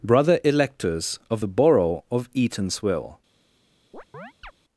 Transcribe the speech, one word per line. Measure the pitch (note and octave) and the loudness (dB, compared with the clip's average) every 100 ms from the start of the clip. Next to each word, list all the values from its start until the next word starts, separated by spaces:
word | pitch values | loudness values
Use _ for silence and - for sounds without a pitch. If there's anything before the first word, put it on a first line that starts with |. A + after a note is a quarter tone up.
Brother | G#2 B2 D3 F3 | 4 4 4 2
electors | D3 D3 C#3 _ F2+ E2 - - _ | 2 0 -2 _ -4 -4 -8 -12 _
of | A2+ | -6
the | G#2+ | -2
borough | F#2 D3+ B2+ E2+ E2+ _ | 2 4 4 2 -2 _
of | B2 B2 | -6 -4
Eatanswill. | C3 A#2+ - F#2+ - G#2 E2 A#1+ - _ _ _ _ _ _ _ - - - G#3 _ - _ _ | -2 -2 -2 -6 -4 -4 -4 -6 -18 _ _ _ _ _ _ _ -20 -20 -20 -20 _ -20 _ _